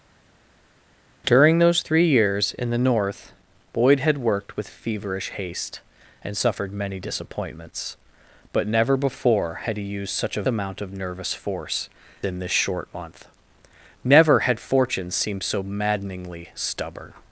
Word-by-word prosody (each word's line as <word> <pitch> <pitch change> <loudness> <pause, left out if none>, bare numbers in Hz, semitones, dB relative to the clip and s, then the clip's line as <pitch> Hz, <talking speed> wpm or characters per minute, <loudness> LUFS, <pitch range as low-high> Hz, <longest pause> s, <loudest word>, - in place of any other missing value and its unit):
During 150 +6 +7
those 170 0 +6
three 160 +1 +3
years 105 -9 +3
in 120 -1 -2
the 120 - 0
North, 115 -6 0 0.4
Boyd 130 +4 +5
had 150 0 +2
worked 105 -5 -2
with 105 - -6
feverish 100 -4 -4
haste 90 -3 -6 0.4
and 105 0 -6
suffered 100 -5 0
many 100 -1 -5
disappointments; 80 -2 -7 0.6
but - - +1
never 115 +5 +3
before 125 -10 0
had 110 - -2
he 105 - -5
used 100 -1 -5
such - - -2
a - - -2
amount 100 -6 -2
of 95 -2 -7
nervous 95 -1 -5
force - - -4 0.4
in 95 -2 -3
this 90 0 -6
short 90 -4 +1
month, - - -12 0.8
never 150 +4 +8
had 125 -3 +1
fortune 125 -9 0
seemed 100 +1 -1
so 100 0 -1
maddeningly 95 -4 -4
stubborn. - - -5
105 Hz, 140 wpm, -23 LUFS, 95-125 Hz, 0.8 s, never